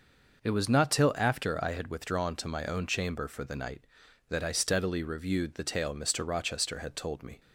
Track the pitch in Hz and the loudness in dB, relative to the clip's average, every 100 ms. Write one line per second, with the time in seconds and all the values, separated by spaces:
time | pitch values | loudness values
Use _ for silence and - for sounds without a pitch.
0 | _ _ _ - 113 104 98 131 151 - | _ _ _ -4 0 2 4 4 6 6
1 | 147 - 117 131 92 82 85 87 92 82 | 4 6 2 2 -2 0 -2 -2 -4 -6
2 | - 92 87 80 85 80 - 90 90 - | -2 0 0 -2 -4 -4 -2 -2 -2 -2
3 | 90 78 71 - 69 71 62 67 _ - | 0 -2 -6 -6 -6 -6 -6 -8 _ -20
4 | - _ _ 82 82 82 - 95 92 87 | -20 _ _ -2 0 0 2 2 2 0
5 | 80 80 90 95 82 - 78 90 78 73 | -2 -4 2 2 2 -2 -2 0 0 -2
6 | 76 - 82 85 - 80 - - 71 - | -2 -2 0 -2 -2 -2 -4 -4 -8 -6
7 | 80 73 - - _ | -6 -6 -10 -14 _